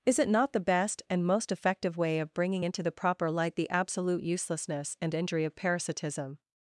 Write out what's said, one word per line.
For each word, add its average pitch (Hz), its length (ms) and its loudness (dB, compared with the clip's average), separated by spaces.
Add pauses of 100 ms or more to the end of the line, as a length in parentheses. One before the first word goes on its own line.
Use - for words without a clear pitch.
Is 254 140 4
it 294 100 4
not 220 240 4
the 220 80 2
best 185 520 2
and 180 120 2
most 190 280 2
effective 185 440 0
way 160 240 2
of 156 140 -4
bringing 180 320 0
into 175 220 -2
the 165 80 0
proper 180 360 0
light 165 280 0
the 165 120 -2
absolute 180 540 0
uselessness 160 800 -4
and 160 140 -2
injury 165 280 0
of 156 120 -2
parasitism? 160 800 -4 (240)